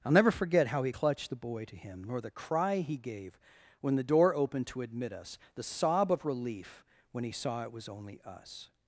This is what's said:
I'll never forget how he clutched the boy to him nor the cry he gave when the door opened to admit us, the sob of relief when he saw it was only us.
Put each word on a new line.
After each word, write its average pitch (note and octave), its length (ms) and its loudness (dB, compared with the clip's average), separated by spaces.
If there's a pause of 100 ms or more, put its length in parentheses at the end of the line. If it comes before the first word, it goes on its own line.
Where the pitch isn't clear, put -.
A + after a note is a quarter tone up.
I'll C3 80 0
never G#3 200 8
forget E3+ 360 4
how C3+ 160 0
he C3 100 0
clutched - 380 -2
the C#3 60 -4
boy A#2 300 -6
to G#2 100 -16
him F#2 280 -12
nor A#2+ 180 -6
the A2 100 -10
cry F#3 460 0
he D#3 200 -4
gave G#2+ 420 -10 (420)
when C3+ 140 2
the C3+ 80 2
door D#3+ 320 6
opened C#3 320 0
to B2+ 140 -8
admit A#2 320 -6
us, F2+ 240 -14 (180)
the A#2+ 80 -8
sob F3+ 480 2
of F3 140 0
relief A#2+ 580 -6 (280)
when A#2+ 120 -4
he A#2 80 -4
saw A#2 320 -4
it A2+ 80 -8
was A2+ 180 -12
only G2+ 340 -12
us. - 460 -16 (180)